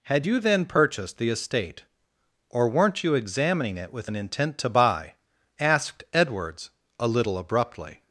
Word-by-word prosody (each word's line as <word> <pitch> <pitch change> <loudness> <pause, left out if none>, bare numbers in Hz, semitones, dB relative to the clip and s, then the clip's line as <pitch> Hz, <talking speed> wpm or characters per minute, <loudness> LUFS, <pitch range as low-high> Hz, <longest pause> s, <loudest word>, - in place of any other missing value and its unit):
"Had 145 +4 0
you 250 +5 +2
then 205 -6 +3
purchased 105 - +1
the 115 0 -1
estate, 115 0 -3 0.7
or 120 -1 +1
weren't 195 - +2
you 160 -3 +2
examining 130 - 0
it 90 +6 -11
with 110 -4 -9
an 105 - -6
intent 140 +9 -3
to 125 - -1
buy?" 120 +1 +3 0.4
asked 150 0 +2
Edwards, 100 - 0 0.3
a 120 - 0
little 115 -4 0
abruptly. 115 +7 -4
120 Hz, 155 wpm, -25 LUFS, 110-155 Hz, 0.7 s, then